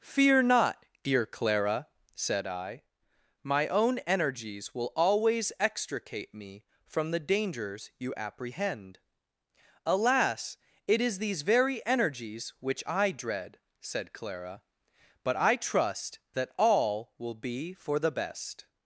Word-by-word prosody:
"Fear 275 -1 +6
not, 245 -2 +4 0.2
dear 130 -5 +2
Clara," 105 -2 0 0.3
said 100 - -1
I; 90 -4 -7 0.6
"my 140 +2 +2
own 230 +6 +3
energies 125 - -2
will 120 -1 -4
always 210 +6 +3
extricate 215 +2 -2
me 100 0 -14 0.2
from 160 0 -3
the 170 - +1
dangers 150 - -2
you 130 +1 -5
apprehend." 120 - -5 0.9
"Alas! 245 +7 +3 0.3
it 220 +3 +4
is 240 -6 0
these 200 -8 -2
very 250 - +3
energies 125 - 0
which 135 +1 -2
I 200 +1 +2
dread," - - -6 0.2
said - - -6
Clara; 90 +2 -9 0.6
"but - - +1
I - - +5
trust - - -1 0.2
that 130 -1 -3
all 115 - +3
will 120 -1 -6
be 130 +10 -6
for 150 -5 -2
the 160 +1 +2
best. - - -6
150 Hz, 125 wpm, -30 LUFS, -, 0.9 s, Fear